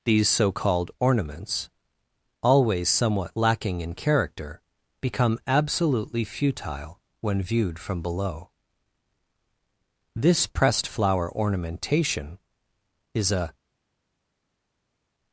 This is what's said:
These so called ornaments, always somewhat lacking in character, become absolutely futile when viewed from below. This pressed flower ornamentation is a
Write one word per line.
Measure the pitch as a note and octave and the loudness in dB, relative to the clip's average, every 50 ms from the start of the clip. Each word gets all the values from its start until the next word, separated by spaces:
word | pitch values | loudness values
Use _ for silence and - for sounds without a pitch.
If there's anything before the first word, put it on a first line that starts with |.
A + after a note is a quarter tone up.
| _ | _
These | A#2 A2 G#2+ G#2 - | 4 4 4 4 2
so | - - A2 G2 | 2 2 2 0
called | F#2+ - - G#2 F2+ F2 F2 - - _ | 0 0 0 0 0 0 -2 -4 -4 _
ornaments, | B2 B2+ C3 A2 E2+ D2 C#2+ E2 F#2+ - - - - - _ _ _ _ _ _ _ _ _ _ _ _ _ _ | 0 2 2 0 -2 -4 -8 -12 -10 -8 -8 -8 -8 -10 _ _ _ _ _ _ _ _ _ _ _ _ _ _
always | - A#2+ C3+ C#3 B2+ A2+ G2 F2+ F2+ - | 2 4 4 6 4 4 0 0 0 0
somewhat | - - B2 A2 G#2 G2 F2+ - _ | 0 2 2 2 0 0 -2 -4 _
lacking | A2 A2+ A2+ A2+ - - G#2 F2+ F2 | 0 2 2 2 0 -2 -4 -2 -2
in | E2 E2+ E2+ | -4 -6 -8
character, | - - D3 D3+ C3+ - - _ - D#2 D2 D2+ - _ _ _ _ _ _ _ _ | -2 0 2 2 2 0 -2 _ -10 -10 -10 -12 -16 _ _ _ _ _ _ _ _
become | - B2+ - - B2 A2+ A2 - _ | -4 -4 0 2 2 2 2 0 _
absolutely | - C3 C#3+ D3+ D3 - - E3+ D#3 C3+ A2+ G#2+ - - A#2 A2+ | 2 2 2 2 0 -2 0 0 2 2 0 -2 -2 -4 -4 -4
futile | - - - C#3+ C#3+ C3 - - D#2+ C#2+ D2 D2 E2 E2+ _ _ _ _ _ | -4 -4 -2 0 0 0 -2 -6 -6 -6 -6 -8 -12 -14 _ _ _ _ _
when | - G#2 G2 G2 | -2 0 0 0
viewed | F#2 F2 A2+ A#2 A2 F2+ D#2+ | 0 0 0 2 2 0 -2
from | D2+ - - F#2+ F2 | -6 -6 -4 -4 -2
below. | D#2+ F2 E2+ F#2 G2 F#2+ D#2 D2+ D#2+ _ _ _ _ _ _ _ _ _ _ _ _ _ _ _ _ _ _ _ _ _ _ _ _ _ _ _ _ _ _ _ _ _ _ | -2 -2 -2 -2 -2 -4 -4 -8 -14 _ _ _ _ _ _ _ _ _ _ _ _ _ _ _ _ _ _ _ _ _ _ _ _ _ _ _ _ _ _ _ _ _ _
This | A2+ A#2+ E3+ F3 - - | 2 4 4 4 4 0
pressed | - _ - C3+ B2+ A#2 - - | -2 _ 2 2 2 2 0 -4
flower | - - - G#2 F#2+ F#2+ F#2 F2 E2+ | -6 -2 0 2 2 2 2 0 -2
ornamentation | - - G#2+ G#2 G2 F#2 E2+ E2 E2 - - - D3 E3 D#3 - - - D2 D2 F2 - _ _ _ _ _ _ _ _ _ _ _ _ _ _ _ | -2 -2 0 0 0 -2 -2 -6 -6 -8 -2 0 0 0 0 0 -2 -4 -6 -8 -14 -18 _ _ _ _ _ _ _ _ _ _ _ _ _ _ _
is | A#2 G2+ F#2 | -2 0 2
a | G2+ F#2 F2 - - _ _ _ _ _ _ _ _ _ _ _ _ _ _ _ _ _ _ _ _ _ _ _ _ _ _ _ _ _ _ _ _ _ _ _ | 0 0 -2 -4 -8 _ _ _ _ _ _ _ _ _ _ _ _ _ _ _ _ _ _ _ _ _ _ _ _ _ _ _ _ _ _ _ _ _ _ _